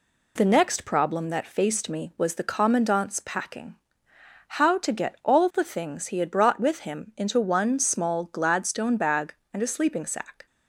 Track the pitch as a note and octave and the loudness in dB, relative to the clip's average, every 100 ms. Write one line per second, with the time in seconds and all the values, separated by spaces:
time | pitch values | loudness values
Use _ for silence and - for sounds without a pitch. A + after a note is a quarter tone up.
0 | _ _ _ - G3 B3+ F4+ - - D#3 | _ _ _ 0 4 6 4 -2 -2 0
1 | D#3 E3 E3 E3 - - G3+ A3 - D#3 | 0 -2 -4 -6 -4 0 0 0 -4 -8
2 | E3 - E3 - - - G#3+ B3 A3 G3 | -8 -4 -2 -2 -6 2 2 4 2 0
3 | G3 - - - - - - F3 _ _ | 0 -8 -6 -8 -8 -14 -16 -20 _ _
4 | _ _ - - _ - D4+ F#4 - A3 | _ _ -20 -20 _ 2 2 4 0 -2
5 | D#3+ - - C#4 F4+ - E4+ - E3 D3 | -4 -2 4 4 4 0 -2 -4 -8 -8
6 | - F3+ E3+ G3 A3 - B3+ D#4+ - D3+ | -6 -4 -2 4 2 4 -2 -2 -8 -10
7 | F#3+ - G3+ B3 F#3+ F3+ A3 C4+ - - | -12 -6 -2 0 2 0 2 0 0 0
8 | E3+ E3+ F3 - D#3+ F3 - - A3+ A#3 | -2 -2 -4 -2 2 2 0 -4 0 2
9 | D#3 D3+ D3+ _ _ G3 B3 - D#4 F3+ | 2 0 -2 _ _ -6 -4 0 -2 -2
10 | D3+ - - _ - _ | -6 -8 -10 _ -20 _